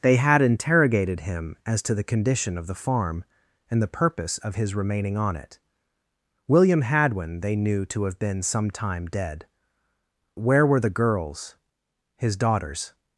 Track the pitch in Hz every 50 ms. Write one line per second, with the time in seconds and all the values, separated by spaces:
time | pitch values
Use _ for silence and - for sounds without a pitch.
0 | - 127 131 123 135 147 147 147 139 120 117 110 - 151 165 170 156 127 113 104
1 | 95 92 92 82 78 104 90 85 82 80 - _ _ - 113 107 - - 113 101
2 | 101 - 120 110 104 127 135 - - 104 90 87 85 87 92 - - 135 131 120
3 | 98 82 82 87 - _ _ _ _ _ _ _ _ _ 117 117 110 98 - -
4 | 165 165 - - 82 85 - - - 110 95 104 113 101 101 104 98 101 104 104
5 | 101 98 101 107 107 101 87 73 69 _ - _ _ _ _ _ _ _ _ _
6 | _ _ _ _ _ _ _ _ _ - 131 170 190 190 180 160 127 110 147 151
7 | 151 139 110 95 85 80 85 85 90 101 107 104 104 104 104 98 95 - - 107
8 | 101 95 90 _ 107 104 98 95 90 - - 113 107 104 92 - 110 101 90 87
9 | 87 87 - 101 95 80 78 80 - _ _ _ _ _ _ _ _ _ _ _
10 | _ _ _ _ _ _ _ - 107 120 135 143 151 143 143 131 110 107 90 -
11 | 117 117 110 95 80 76 73 - - - - _ _ _ _ _ _ _ _ _
12 | _ _ _ _ 120 113 98 92 120 113 110 101 80 71 71 - - - _ _
13 | _ _ _